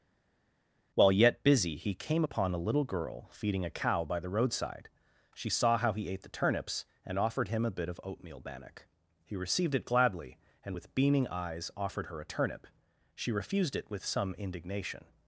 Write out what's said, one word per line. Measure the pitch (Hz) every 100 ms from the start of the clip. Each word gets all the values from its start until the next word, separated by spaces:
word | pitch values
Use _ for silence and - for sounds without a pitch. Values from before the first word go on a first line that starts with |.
| _ _ _ _ _ _ _ _ _
While | - 98
yet | 98 117 -
busy | 143 135 87
he | 73 104
came | 95 - 160
upon | 160 - 92
a | 87
little | 90 139
girl | 139 92 73 58 -
feeding | - 107 95
a | 87
cow | - - 92
by | 80 87
the | 90
roadside. | 101 123 - 73 - - _ _ _ _ -
She | 110
saw | - 117 117
how | 113
he | 104 85
ate | 95
the | -
turnips, | - 165 92 - - - _ -
and | 95
offered | 110 135 101
him | 110
a | 117
bit | 92 82
of | 87
oatmeal | 95 - 85 67
bannock. | 69 65 - - - _ _ _
He | _ 98
received | 90 - 170 135
it |
gladly, | - 123 127 90 69 - _ _
and | 101
with | 90 -
beaming | - 139 143 131
eyes | 90 87 82 85 -
offered | 98 - 90
her | 80
a |
turnip. | 76 - 123 58 - _ _ _ _
She | - -
refused | 104 - 196 170 92
it | -
with | 101
some | - 123 98
indignation. | - 98 87 87 101 92 - - _